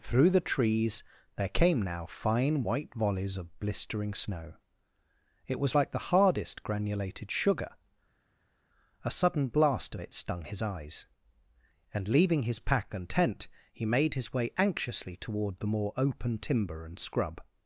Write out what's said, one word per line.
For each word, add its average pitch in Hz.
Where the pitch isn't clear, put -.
Through 139
the 180
trees 113
there 98
came 165
now 87
fine 123
white 113
volleys 98
of 85
blistering 104
snow. 82
It -
was 139
like 143
the -
hardest 180
granulated 104
sugar. -
A 120
sudden 151
blast 143
of 101
it -
stung 87
his 104
eyes; 85
and, 98
leaving 156
his 113
pack -
and 92
tent, 160
he -
made 131
his 127
way 120
anxiously 180
toward 104
the 107
more 107
open 127
timber 87
and 87
scrub. 87